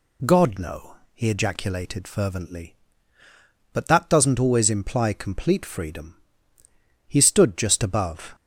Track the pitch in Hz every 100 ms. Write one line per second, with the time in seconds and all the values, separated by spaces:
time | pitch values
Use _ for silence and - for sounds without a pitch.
0 | _ _ 127 180 165 98 85 73 - -
1 | _ _ 113 101 107 - 101 90 90 104
2 | 95 - 98 90 85 87 85 _ _ _
3 | _ _ - _ _ _ _ 120 - 165
4 | - 160 139 120 127 120 104 104 - 127
5 | 113 101 - 92 - 190 - - 80 78
6 | 80 _ _ _ _ _ _ _ _ _
7 | _ 143 - - 156 87 107 - 104 107
8 | 90 82 - -